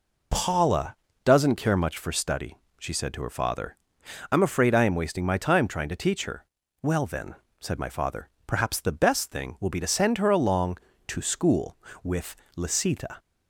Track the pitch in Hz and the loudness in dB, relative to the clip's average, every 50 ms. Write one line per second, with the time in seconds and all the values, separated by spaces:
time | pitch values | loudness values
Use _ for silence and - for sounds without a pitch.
0 | _ _ _ _ _ _ - - - - 180 180 175 156 98 71 65 - - _ | _ _ _ _ _ _ -4 -2 0 0 2 4 4 4 4 2 0 -4 -10 _
1 | _ _ _ _ _ 127 131 143 147 143 117 - - 113 101 95 87 78 - - | _ _ _ _ _ 6 8 8 8 4 0 2 2 2 4 4 2 0 -2 -6
2 | - 87 78 - - - 73 67 - - - _ _ _ _ _ - - 82 - | -8 -4 -4 -4 -2 -2 -4 -4 -4 -10 -14 _ _ _ _ _ -10 -6 -6 -4
3 | - 67 - - 67 60 - - 62 60 58 55 53 - - _ _ _ _ _ | -4 -6 -6 -6 -8 -8 -4 -2 -2 -2 -2 -4 -8 -10 -12 _ _ _ _ _
4 | _ - - - - - - 160 196 165 - - 123 123 113 113 120 107 90 85 | _ -18 -18 -16 -6 -2 2 2 2 2 2 2 4 4 6 4 4 4 2 0
5 | 82 80 - 92 90 92 92 92 - - 170 185 131 95 - 85 76 73 90 - | -2 -4 -4 -2 0 0 0 0 0 2 2 2 2 0 -2 -6 -6 -6 -6 -2
6 | - 185 202 - - - - - _ _ _ _ _ _ _ _ - 143 160 156 | -2 -2 -2 -2 -6 -10 -10 -12 _ _ _ _ _ _ _ _ -2 0 0 0
7 | 139 85 78 67 50 50 - _ _ _ _ _ - - 92 69 67 64 - - | -2 -2 -4 -8 -8 -10 -14 _ _ _ _ _ -6 -6 -4 -4 -4 -6 -4 -4
8 | 71 67 - 53 - _ _ _ _ - - - 117 - - - _ 92 76 - | -4 -2 -4 -6 -14 _ _ _ _ -4 -2 -2 0 -2 -4 -4 _ -4 0 2
9 | 160 220 - - - - - 69 67 64 - _ 101 92 90 87 - - - - | 2 2 2 0 -4 -6 -8 -8 -8 -8 -8 _ -6 -4 -4 -2 -2 -2 0 0
10 | 190 220 233 202 202 214 202 185 131 101 95 92 90 90 90 - _ _ _ _ | 2 0 2 0 2 2 2 4 4 2 4 2 2 0 -4 -8 _ _ _ _
11 | _ - - 87 - - - - - 175 113 78 - - - _ _ - - - | _ -10 -8 -6 -4 -4 -4 2 4 4 4 4 2 -4 -10 _ _ -20 -20 -10
12 | - 87 90 87 - - - _ _ _ _ - 87 87 - - - 190 147 - | -4 -4 -4 -4 -4 -8 -16 _ _ _ _ -6 -4 -2 -2 0 0 0 -2 -2
13 | - - - - _ _ _ _ _ | -6 -12 -12 -14 _ _ _ _ _